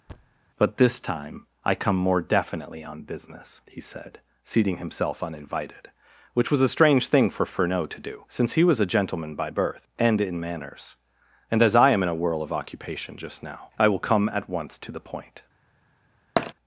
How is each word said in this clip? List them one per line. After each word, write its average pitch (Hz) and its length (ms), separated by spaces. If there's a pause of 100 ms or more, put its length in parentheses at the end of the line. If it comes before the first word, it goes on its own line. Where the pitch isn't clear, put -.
(580)
"But 104 200
this 123 220
time 76 480 (180)
I 98 80
come 98 220
more 92 260
definitely 80 640
on 78 180
business," - 680
he - 140
said, - 380 (240)
seating 98 340
himself 82 460
uninvited, 76 680 (440)
which - 180
was 135 100
a 131 60
strange 147 400
thing 123 220
for - 160
Furneaux 90 420
to - 120
do, 67 280
since - 260
he 160 100
was 151 160
a 104 60
gentleman 85 500
by 78 140
birth 80 500
and 110 240
in 87 200
manners, 82 560 (540)
"and 113 120
as 107 120
I 131 160
am 101 120
in 90 60
a 82 60
whirl 82 280
of 76 100
occupation 76 640
just - 260
now, 73 260 (100)
I 107 80
will 98 140
come 104 260
at 101 220
once 82 300
to - 120
the 80 100
point." - 420 (1200)